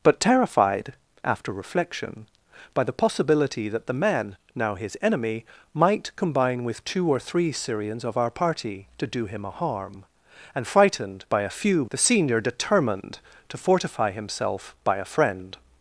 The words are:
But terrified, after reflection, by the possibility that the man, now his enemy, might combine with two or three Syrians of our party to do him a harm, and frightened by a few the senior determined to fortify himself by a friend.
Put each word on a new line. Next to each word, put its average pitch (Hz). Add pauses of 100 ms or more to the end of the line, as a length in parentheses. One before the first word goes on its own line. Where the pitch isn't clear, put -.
But 147
terrified, 110 (300)
after -
reflection, 110 (480)
by 135
the 120
possibility 147
that 110
the 127
man, 127 (180)
now 110
his 98
enemy, 113 (280)
might 175
combine 127
with 117
two 180
or 139
three 175
Syrians 110
of 117
our 120
party 113 (100)
to -
do 120
him 101
a 98
harm, 98 (500)
and 123
frightened 110
by 104
a 98
few 180
the 135
senior 147
determined 120 (300)
to -
fortify 170
himself 101
by 98
a 95
friend. 95 (240)